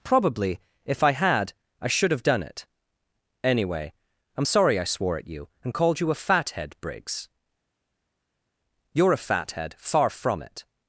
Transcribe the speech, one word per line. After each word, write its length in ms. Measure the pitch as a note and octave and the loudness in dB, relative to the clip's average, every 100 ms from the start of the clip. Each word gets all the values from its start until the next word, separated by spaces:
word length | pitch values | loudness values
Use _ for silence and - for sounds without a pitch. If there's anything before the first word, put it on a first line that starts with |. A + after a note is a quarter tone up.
"Probably, 560 | - B3+ F#3+ G#2+ G2 F2+ _ _ | 4 2 4 0 -2 -2 _ _
if 180 | - C#3 | -6 2
I 80 | D3 | 2
had, 420 | C3+ F#3+ B2 G2 - _ _ | 4 2 2 0 -8 _ _
I 60 | B2+ | -4
should 240 | - F#3+ | 0 2
have 120 | C#3+ | 2
done 200 | D3 A#2+ | 2 0
it. 220 | D#2+ - - _ _ _ _ _ _ _ | -2 -12 -20 _ _ _ _ _ _ _
Anyway, 500 | B2+ B2 F#2+ E2 D2+ _ _ _ _ - | 0 2 0 -4 -8 _ _ _ _ -4
I'm 80 | |
sorry 340 | C#3 G#3 F3 G2 | 0 2 4 2
I 60 | |
swore 340 | F2 - F#2 D#2+ | -2 -2 -2 -2
at 100 | - | -6
you 200 | D#2 D2 _ | -12 -12 _
and 100 | B2+ | -8
called 260 | - E3 D#3 | 0 0 2
you 100 | E3 | -2
a 40 | |
fathead, 640 | D3+ - F#3 - - D2+ - | -2 0 0 0 -8 -10 -8
Briggs. 460 | E2 A1+ - - - _ _ _ _ _ _ _ _ _ _ _ _ _ _ _ _ | -10 -10 -10 -12 -12 _ _ _ _ _ _ _ _ _ _ _ _ _ _ _ _
You're 200 | D3 F#3 | 2 2
a 40 | D3 | 2
fathead 580 | - F#2+ - - D#2+ - | 0 -2 -2 -8 -10 -10
far 300 | - D#3 B2+ | -2 2 2
from 320 | - C3 F#2+ | 0 -4 -2
it." 240 | C2 - - _ | -8 -18 -20 _